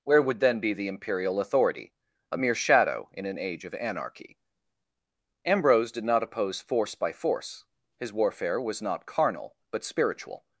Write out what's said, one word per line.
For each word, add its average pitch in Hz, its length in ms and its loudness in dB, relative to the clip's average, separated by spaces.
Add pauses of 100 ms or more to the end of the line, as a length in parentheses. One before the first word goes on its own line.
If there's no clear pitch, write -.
Where 147 180 6
would 127 180 0
then 120 200 4
be 107 140 0
the 98 140 -4
imperial 98 520 -2
authority? 98 540 0 (380)
a 123 60 -4
mere 123 180 0
shadow 87 580 2
in 95 120 -10
an 98 120 -6
age 85 280 -8
of 87 80 -10
anarchy. - 640 -10 (1080)
Ambrose 139 460 4
did 113 120 -8
not 117 200 2
oppose 104 380 -4
force 113 340 -2
by 85 160 -2
force. - 540 -6 (320)
His 113 160 -8
warfare 101 480 -2
was 110 200 -6
not 95 240 -4
carnal, 107 500 -2 (140)
but - 140 -6
spiritual. - 600 -4 (160)